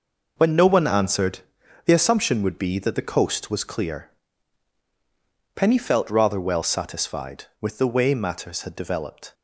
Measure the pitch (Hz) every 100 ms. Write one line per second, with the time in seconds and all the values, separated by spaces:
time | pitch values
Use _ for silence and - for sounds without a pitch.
0 | _ _ _ _ 165 160 185 185 147 101
1 | 95 - 95 - _ _ _ - - 170
2 | - 233 - 117 98 85 92 95 110 -
3 | - - 95 - - 104 - - 87 76
4 | - _ _ _ _ _ _ _ _ _
5 | _ _ _ _ _ - 202 247 - 120
6 | - 107 104 98 90 87 - - 85 80
7 | - 76 67 69 - _ 104 - 131 123
8 | 127 135 101 90 - 87 - - 87 87
9 | 76 - - _